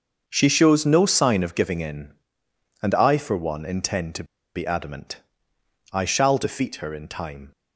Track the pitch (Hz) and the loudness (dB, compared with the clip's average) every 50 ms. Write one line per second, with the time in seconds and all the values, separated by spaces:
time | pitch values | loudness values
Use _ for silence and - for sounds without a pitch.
0 | _ _ _ _ _ _ - - - 143 - - 165 156 151 151 - 147 151 170 | _ _ _ _ _ _ 0 2 2 4 4 6 6 6 6 6 4 4 4 4
1 | 196 190 - - 151 127 110 95 90 87 - - 98 - 87 85 80 78 76 73 | 4 4 2 2 2 2 2 2 0 -2 0 -2 -2 0 -2 -6 -6 -6 -8 -10
2 | 73 73 _ _ _ _ _ _ _ _ _ _ _ _ _ _ - 101 - 90 | -12 -16 _ _ _ _ _ _ _ _ _ _ _ _ _ _ -2 0 2 4
3 | 110 135 147 147 147 - 110 90 82 80 76 76 78 80 92 95 - - 107 92 | 4 4 4 2 0 -4 -4 -2 -2 -4 -6 -6 -6 -6 -6 -6 -4 -4 -4 -4
4 | 82 80 80 - 85 - _ _ _ _ _ 90 80 85 87 82 76 73 71 69 | -4 -6 -8 -10 -12 -12 _ _ _ _ _ -8 -4 -2 -4 -4 -4 -8 -12 -12
5 | - _ - - _ _ _ _ _ _ _ _ _ _ _ _ _ _ - 95 | -12 _ -18 -18 _ _ _ _ _ _ _ _ _ _ _ _ _ _ -4 -4
6 | 95 92 - - 139 139 139 131 - 135 - - 131 110 - - - 76 78 76 | -2 -2 0 2 4 4 2 2 0 -4 -4 -4 -6 -6 -6 -10 -10 -10 -8 -10
7 | 78 - - - 85 78 71 69 69 69 _ _ _ _ _ | -12 -12 -10 -10 -10 -10 -10 -14 -18 -20 _ _ _ _ _